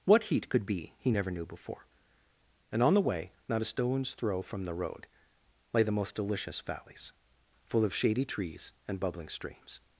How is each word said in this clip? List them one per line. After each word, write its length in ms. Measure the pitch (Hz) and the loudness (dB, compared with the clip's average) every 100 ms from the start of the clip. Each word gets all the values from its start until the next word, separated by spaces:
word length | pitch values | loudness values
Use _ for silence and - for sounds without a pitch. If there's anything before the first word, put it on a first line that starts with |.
What 200 | - 220 | 6 4
heat 240 | - 127 - | 6 -2 2
could 160 | 123 | 0
be 280 | 98 92 82 _ | 2 -4 -6 _
he 140 | 131 | 2
never 220 | 107 95 | 2 0
knew 140 | 87 | -4
before, 400 | 82 87 - - - _ _ _ _ _ _ _ _ | -6 -10 -10 -12 -14 _ _ _ _ _ _ _ _
and 100 | 117 | 2
on 140 | 123 | 4
the 60 | 202 | 6
way, 320 | 160 87 87 _ - | 4 0 -4 _ -2
not 140 | 113 | 0
a 40 | 110 | 0
stone's 460 | - 123 135 131 | 0 0 0 -4
throw 300 | - 110 92 | -2 -2 0
from 240 | - 98 92 | -4 -6 -4
the 80 | |
road, 320 | 85 87 - - _ _ _ _ _ _ | -2 -4 -6 -16 _ _ _ _ _ _
lay 120 | 117 | 2
the 80 | 107 | 4
most 220 | 104 98 | 2 -2
delicious 460 | - 101 101 - - | -2 -2 -2 -4 -8
valleys, 540 | - 78 - - - _ _ _ _ _ _ | -6 -8 -10 -14 -14 _ _ _ _ _ _
full 180 | 117 | 2
of 100 | 107 | 2
shady 320 | - 117 107 135 | 2 2 2 -2
trees 480 | - 87 80 - _ - | -4 -6 -6 -12 _ -8
and 140 | 98 | -2
bubbling 300 | 92 85 78 | -2 -4 -10
streams. 500 | - - - - - _ | -10 -10 -12 -18 -20 _